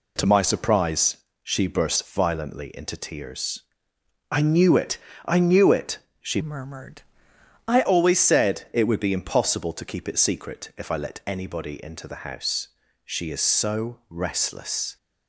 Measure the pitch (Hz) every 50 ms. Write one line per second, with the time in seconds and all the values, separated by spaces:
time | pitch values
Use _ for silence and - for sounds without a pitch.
0 | _ _ _ - - 98 101 101 95 - - 92 - - 110 98 90 80 80 78
1 | - - - _ _ _ _ _ _ - - - 98 87 - 85 82 80 - -
2 | - - - 98 92 85 82 80 76 71 - 71 73 - - - 78 - - -
3 | - - 82 73 69 64 65 - - - - - _ _ _ _ _ _ _ _
4 | _ _ _ _ _ _ - 143 151 151 156 170 185 180 151 101 - - - -
5 | - - - - - - 170 180 175 175 180 196 202 170 117 85 - - - -
6 | _ _ _ _ _ - - 202 165 151 151 139 131 135 139 135 127 - - -
7 | _ _ _ _ _ _ _ _ _ _ _ _ _ - 240 254 - - 190 175
8 | 170 180 180 180 - - 165 135 117 101 90 - - _ - 117 110 110 113 98
9 | - 98 98 90 87 - - 127 120 - - 92 - 85 80 - - - - 90
10 | - - - - - - 92 - - - - _ - - _ - - - 82 76
11 | 73 - - - _ - 98 92 92 85 87 82 76 76 73 - - 78 82 -
12 | - 73 69 - - 73 64 57 - - - - - _ _ _ _ _ _ _
13 | _ - - - 87 80 73 69 - - - - - 107 107 107 110 120 120 _
14 | _ _ 82 85 90 85 - - - - - 50 - - - - - - - _
15 | _ _ _ _ _